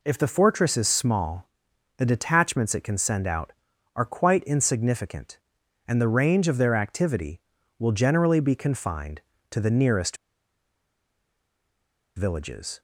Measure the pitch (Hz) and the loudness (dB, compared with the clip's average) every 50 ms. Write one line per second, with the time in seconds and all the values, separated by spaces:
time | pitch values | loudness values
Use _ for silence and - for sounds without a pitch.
0 | _ 147 139 - 151 - - - 196 214 - - 190 147 - 120 107 - - - | _ -4 0 0 -2 0 2 4 4 4 4 4 0 2 2 0 0 0 0 0
1 | - 120 110 101 87 78 82 87 - _ _ _ _ _ _ _ _ _ _ - | 0 0 0 0 -2 -4 -6 -10 -14 _ _ _ _ _ _ _ _ _ _ -2
2 | 131 120 123 110 - - 165 170 170 - - 135 113 104 - 85 - - 104 92 | 0 0 0 0 0 2 2 2 2 2 0 -2 -2 -2 -2 -6 -4 -4 -4 -4
3 | - - 110 98 95 92 82 82 78 - _ _ _ _ _ _ _ _ _ 120 | -2 -2 -2 -2 -2 -2 -2 -4 -6 -8 _ _ _ _ _ _ _ _ _ -6
4 | 120 - - - - 180 190 190 - - 147 143 - - 139 113 113 123 123 - | -6 -6 -2 0 2 2 2 2 0 -2 -2 0 0 0 -2 0 0 -2 -2 -2
5 | 101 - - 73 62 - - _ _ _ _ _ _ _ _ _ _ - 120 120 | -6 -10 -10 -12 -12 -14 -20 _ _ _ _ _ _ _ _ _ _ -2 0 2
6 | 120 113 113 123 139 160 180 196 185 170 139 123 127 120 117 107 104 - - - | 2 2 2 2 2 4 2 2 2 0 2 2 2 2 2 0 0 -4 -2 -2
7 | 175 165 131 95 80 73 82 - _ _ _ _ _ _ _ _ 113 117 107 98 | -2 0 0 -4 -4 -8 -10 -14 _ _ _ _ _ _ _ _ -2 -2 0 2
8 | 123 135 151 170 170 165 165 160 143 139 131 - - 143 135 - - 98 82 76 | 2 2 4 2 2 4 2 2 2 0 -2 0 -2 -4 -4 -2 -4 -6 -6 -6
9 | 73 73 78 - _ _ _ _ _ _ - 120 101 110 117 127 135 127 110 95 | -8 -10 -12 -14 _ _ _ _ _ _ -6 -2 0 2 2 4 4 2 2 0
10 | 85 - - - _ _ _ _ _ _ _ _ _ _ _ _ _ _ _ _ | 0 -4 -8 -10 _ _ _ _ _ _ _ _ _ _ _ _ _ _ _ _
11 | _ _ _ _ _ _ _ _ _ _ _ _ _ _ _ _ _ _ _ _ | _ _ _ _ _ _ _ _ _ _ _ _ _ _ _ _ _ _ _ _
12 | _ _ _ - 101 95 85 78 73 69 60 50 50 - - - | _ _ _ -4 -2 -2 -2 -4 -6 -10 -14 -12 -12 -14 -14 -12